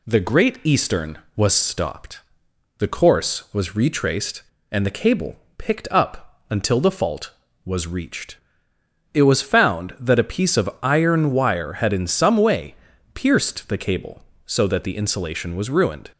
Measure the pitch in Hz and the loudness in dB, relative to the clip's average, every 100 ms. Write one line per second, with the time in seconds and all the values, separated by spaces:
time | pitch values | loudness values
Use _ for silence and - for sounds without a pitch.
0 | - 107 92 135 254 240 156 143 - 92 | 2 0 2 2 2 0 0 0 0 -4
1 | 78 76 _ - 104 - - - 80 - | -4 -12 _ 0 2 2 -2 -4 -6 -6
2 | - - _ _ _ _ _ _ 101 - | -18 -20 _ _ _ _ _ _ -6 4
3 | 170 90 - - - 104 87 98 131 - | 4 4 0 -8 -6 -4 -2 0 0 0
4 | 90 85 - - _ _ _ 104 98 - | -4 -4 -6 -12 _ _ _ -2 -2 0
5 | 226 233 73 - _ - - 208 - 190 | 0 0 -4 -12 _ -10 -6 -6 0 0
6 | - - - _ _ 104 - 123 180 - | 0 -6 -20 _ _ -4 0 2 2 0
7 | 87 73 - _ _ _ 90 92 82 90 | -4 -4 -12 _ _ _ -6 -4 -4 -6
8 | 82 - - - _ _ _ _ _ _ | -8 -12 -16 -20 _ _ _ _ _ _
9 | _ 151 139 135 - 233 175 85 92 - | _ 4 6 6 4 4 4 0 -8 -6
10 | 123 120 - - 185 - 95 - 127 151 | 2 4 2 -2 0 0 -2 -4 0 2
11 | 165 165 151 127 127 87 76 90 110 98 | 2 2 2 2 0 -2 -4 -2 0 0
12 | 90 - 175 220 220 123 73 - _ _ | -2 0 2 4 2 0 -6 -18 _ _
13 | _ - 262 277 - - - 101 - 113 | _ -4 2 2 0 -8 -6 -4 -2 -4
14 | - - - _ - - 101 92 95 104 | -6 -18 -20 _ -6 -2 0 0 -4 -4
15 | 104 101 82 78 87 87 110 156 147 73 | -4 -4 -6 -6 -6 -6 -2 0 0 -4
16 | - | -16